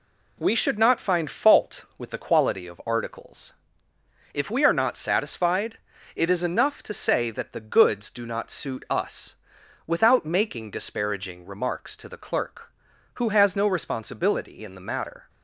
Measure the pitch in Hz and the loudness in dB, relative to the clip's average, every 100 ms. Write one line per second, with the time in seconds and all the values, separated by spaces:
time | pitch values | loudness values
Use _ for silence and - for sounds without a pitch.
0 | _ _ _ _ 165 226 302 208 226 254 | _ _ _ _ 0 2 0 2 2 2
1 | - 175 156 - 220 185 - - - - | 2 0 -2 4 6 6 4 -16 -20 -12
2 | 123 110 - 160 131 95 87 87 - 113 | -8 -8 2 4 4 0 -8 -8 -2 -2
3 | 98 - - - - _ _ _ _ _ | -2 -10 -16 -20 -20 _ _ _ _ _
4 | _ _ _ 143 139 247 285 156 131 - | _ _ _ -6 -2 2 4 4 0 -2
5 | - 104 143 - 170 185 220 - _ - | 0 0 0 0 0 0 -2 -10 _ -20
6 | - - 160 180 170 185 285 - - - | -14 -2 0 2 2 2 0 -2 -10 -4
7 | - 156 120 113 120 117 107 - 165 101 | 0 2 0 -4 -8 -10 2 6 6 4
8 | - - 117 113 - - 139 131 - 131 | -6 -10 -4 -4 -4 -6 -6 -8 -2 -2
9 | - - - - _ - - _ - 165 | -2 -10 -14 -18 _ -20 -20 _ -4 2
10 | 220 254 151 175 214 117 110 107 - 107 | 4 4 2 -2 -2 -6 -8 -8 -6 -4
11 | 104 101 95 87 90 101 123 85 - - | -2 -2 -6 -12 -12 -4 -4 -4 -10 -14
12 | 104 90 - 156 101 - - _ _ _ | -12 -12 -4 -4 -4 -10 -20 _ _ _
13 | _ - 240 208 202 196 202 180 - 120 | _ -4 0 4 2 2 0 0 -2 -6
14 | 110 110 185 151 101 82 104 95 95 127 | -6 -2 0 0 -4 -12 -12 -10 -6 -6
15 | 110 - - _ | -6 -10 -20 _